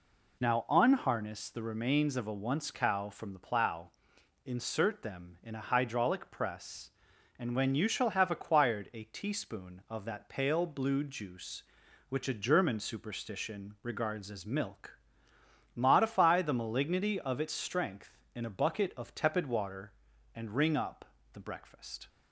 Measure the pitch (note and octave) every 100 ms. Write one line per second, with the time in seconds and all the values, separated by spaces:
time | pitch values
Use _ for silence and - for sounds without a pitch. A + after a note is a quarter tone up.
0 | _ _ _ _ A#2+ A#2 - D3+ B3 C4+
1 | - A#2 G#2+ G#2+ - A#2 A2 A2 A#2+ D3
2 | D3+ B2+ G#2+ G#2 G#2+ D3 - - A#2+ G2+
3 | G2+ - G#2 F#2+ - A#2+ A2 E2+ E2+ _
4 | _ - _ _ C3+ B2 - - F#3+ G#3+
5 | A2 F2+ F2 F2 A#2 A2 G#2 B2 B2 A#2+
6 | B2 F#3 - - G#2+ F2 - - - _
7 | _ _ _ - A#2+ A#2+ C3+ C3+ G#3+ -
8 | B3 F#3+ F3+ E3 - D#3 C3+ G#2+ G2 A2+
9 | G#2+ - G2+ G2+ - G#2+ F2+ F2+ _ A2
10 | G#2 G#2 - - C3+ D#3+ E3+ C#3+ C3+ C#3
11 | D3 C#3 G2 F2+ - - - _ - -
12 | _ C#3 - A2+ G#2 E3 F3 A2 - G#2+
13 | G#2+ - - G2 - G#2 G2 G#2+ A#2+ G#2+
14 | A2 G#2+ G2 G2+ F#2+ D3 G#2 - - -
15 | _ _ _ - - - _ - C3 D#3
16 | G#3+ - E3 F3+ D#3 B2 A2+ A#2 D3 F3+
17 | G#3 G3+ C3+ B2+ D#3 - - F3+ C3 G2
18 | - - _ B2 A#2 F#2+ D3+ - F#3+ -
19 | A#2 - D#3 F3+ D3 A#2 G2 F#2+ G#2 _
20 | _ _ _ A2+ A2+ A2+ D#3 D3 G2+ -
21 | - _ _ G#2 G2+ F2+ - - - -
22 | - _ _